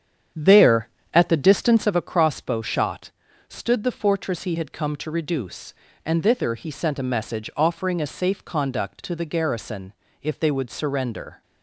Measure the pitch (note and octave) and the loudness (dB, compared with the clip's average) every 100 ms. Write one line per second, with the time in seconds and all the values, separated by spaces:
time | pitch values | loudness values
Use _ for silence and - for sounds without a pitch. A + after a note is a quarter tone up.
0 | _ _ _ D#3 D#3 G#3 C#3+ A#2 - _ | _ _ _ 0 6 8 8 6 0 _
1 | _ E3+ F3 D#3 F3 G3 - A3+ G#3+ E3+ | _ 2 4 4 4 4 4 4 4 -2
2 | - F3 D#3+ - - A2+ A2 - G#2+ - | -2 0 0 0 -4 -4 -2 -2 -2 -4
3 | - _ _ _ _ - - A#3+ A#3 - | -16 _ _ _ _ -8 -2 0 0 -2
4 | G3+ G3 - F3+ F#3 E3 D3+ - D3 D3 | -2 0 -2 -4 -4 -4 -4 -4 -4 -4
5 | - E3 D3 E3 F#2 - - _ _ _ | -4 -6 -2 -4 -4 -10 -18 _ _ _
6 | D#3 E3 D3+ - B2+ A#2 D#3+ - E3 C#3 | -2 0 2 0 -2 -4 -8 -4 -4 -2
7 | B2+ A#2+ - A2+ G#2+ - D#3+ - F#3 F3 | -2 -2 -2 -6 -6 0 0 0 -4 -2
8 | D3 - F3+ G3 - D#3+ C#3 A#2 G2 - | -4 -2 -2 -2 -4 -4 -2 -2 -6 -8
9 | - E3+ D#3+ E3 D#3+ A#2 - G#2 F#2+ _ | -8 -6 -4 -2 -2 -4 -6 -8 -8 _
10 | _ _ D3+ - D#3 C3+ B2+ - D3 C3+ | _ _ -8 -2 0 0 -4 -6 -4 -2
11 | B2+ F#2+ D2 - _ _ | -4 -6 -12 -16 _ _